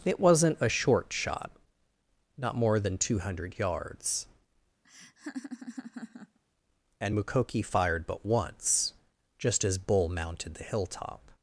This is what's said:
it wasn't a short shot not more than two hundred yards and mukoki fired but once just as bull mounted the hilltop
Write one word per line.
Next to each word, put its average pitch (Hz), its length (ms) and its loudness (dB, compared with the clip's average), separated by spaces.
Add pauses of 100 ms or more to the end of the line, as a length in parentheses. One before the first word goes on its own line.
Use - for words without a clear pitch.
it - 160 0
wasn't 165 400 6
a - 100 2
short - 440 2
shot - 380 -4 (840)
not 120 180 -4
more 110 240 4
than 95 180 0
two 107 220 0
hundred 87 400 -6
yards - 680 -4 (2750)
and 107 160 0
mukoki 107 500 0
fired 85 420 2
but - 200 -8
once - 680 0 (440)
just - 260 0
as 95 140 0
bull 92 320 2
mounted 82 460 -6
the - 100 -12
hilltop - 680 -6 (120)